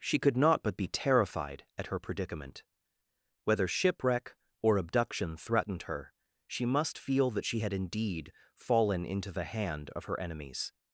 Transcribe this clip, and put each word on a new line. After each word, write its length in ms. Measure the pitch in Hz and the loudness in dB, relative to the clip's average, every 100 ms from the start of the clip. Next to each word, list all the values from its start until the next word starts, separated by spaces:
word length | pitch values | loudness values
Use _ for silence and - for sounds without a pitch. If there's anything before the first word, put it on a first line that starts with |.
She 140 | - 143 | 0 2
could 180 | 143 | 2
not 280 | 120 151 160 | 4 4 4
but 120 | 110 | 0
be 120 | 92 92 | -2 -4
terrified 800 | - 139 131 95 - 71 69 _ - | -2 4 4 4 -2 -6 -8 _ -10
at 100 | - | -6
her 120 | 92 | -6
predicament. 640 | - 92 92 80 67 - _ _ _ _ _ _ _ _ | -4 -6 -4 -6 -10 -16 _ _ _ _ _ _ _ _
Whether 240 | - 101 92 | 0 2 2
shipwreck 680 | - 185 - 127 120 - - _ _ | 2 2 2 0 0 -4 -20 _ _
or 140 | 113 101 | 4 4
abduction 600 | 87 123 120 - 87 80 | 4 0 0 -2 -4 -4
threatened 460 | - 113 104 90 | 0 0 2 -6
her, 280 | - 73 69 _ _ _ _ | -4 -8 -8 _ _ _ _
she 180 | - | -2
must 320 | 123 139 160 - | 2 2 0 -6
feel 320 | - 135 131 | 0 2 2
that 160 | 104 | 0
she 140 | - 113 | -2 -2
had 160 | 107 | 0
indeed 580 | 98 92 107 110 82 73 _ _ | -2 -2 -2 -2 -4 -6 _ _
fallen 500 | _ - 117 107 92 | _ 2 4 4 0
into 240 | 82 98 95 | 0 -4 -4
the 100 | 87 | -6
hand 460 | 85 110 98 76 76 | -4 -4 -4 -4 -6
of 140 | - | -10
her 120 | - - | -6 -6
enemies. 540 | 87 78 71 65 - _ _ | -6 -8 -10 -8 -10 _ _